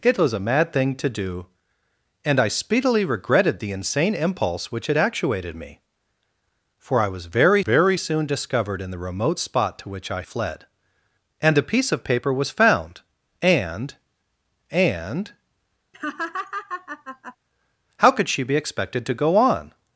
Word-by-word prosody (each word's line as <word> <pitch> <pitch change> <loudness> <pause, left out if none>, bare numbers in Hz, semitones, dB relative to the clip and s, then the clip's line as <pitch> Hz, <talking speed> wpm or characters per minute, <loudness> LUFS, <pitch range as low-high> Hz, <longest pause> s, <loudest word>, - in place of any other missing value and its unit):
It 245 +1 +4
was 135 - +2
a 110 - -2
mad 145 - +1
thing 135 -1 +1
to 140 +2 -2
do, 95 -6 -7 0.8
and 145 -3 +3
I 125 - +4
speedily 225 - +1
regretted 115 - +2
the 105 - -6
insane 140 - 0
impulse 90 - -3
which 115 - -6
had 150 -1 +1
actuated 95 - -1
me, 80 - -15 1.0
for 125 -2 0
I 110 - +2
was 95 -3 -9
very 200 - +5
very 190 0 +4
soon 155 -3 -2
discovered 115 -8 -2
in 95 -1 -8
the 90 - -9
remote 105 - -3
spot - - -1
to - - -13
which 95 -1 -9
I - - -5
fled, - - -7 0.7
and 155 -1 +4
the 145 - +6
piece 260 +4 0
of - - -1
paper 130 +2 0
was 140 +2 -1
found, - - +3 0.4
and - - +1 0.8
and" 160 - -1 2.7
How 250 - +9
could 205 - -1
she 135 - 0
be 140 +3 0
expected 125 -4 -4
to 130 - -1
go 155 - +2
on? 255 +4 +3
135 Hz, 150 wpm, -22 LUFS, 100-170 Hz, 2.7 s, How